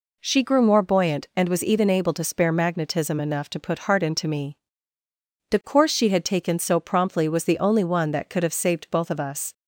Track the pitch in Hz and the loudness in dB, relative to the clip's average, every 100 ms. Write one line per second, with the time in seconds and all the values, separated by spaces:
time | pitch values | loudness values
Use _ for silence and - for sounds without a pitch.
0 | _ _ - 269 247 269 226 208 185 190 | _ _ -2 0 2 4 6 4 4 2
1 | 175 143 - - 175 180 - 214 202 190 | 2 -2 -4 -2 0 0 0 2 2 2
2 | 175 156 160 - 170 165 170 170 156 170 | 0 -2 -6 0 0 2 0 -2 -4 -4
3 | 151 151 151 147 147 156 - 165 - 196 | -2 -2 -2 -4 -6 -10 -6 -6 0 0
4 | 160 160 156 147 143 - _ _ _ _ | 0 -2 -4 -4 -6 -12 _ _ _ _
5 | _ _ _ _ _ 208 - 277 311 - | _ _ _ _ _ -4 2 2 2 2
6 | 220 190 - 185 - 170 - 175 - 185 | 2 0 0 -2 -2 -4 0 -2 0 0
7 | 180 175 156 165 - 165 196 220 175 175 | 0 0 0 0 0 0 2 2 2 0
8 | 156 147 - 185 165 - 180 170 - 165 | 0 -4 -4 -2 -2 0 -2 -2 -2 -4
9 | 170 151 143 143 - _ | -2 -4 -4 -8 -10 _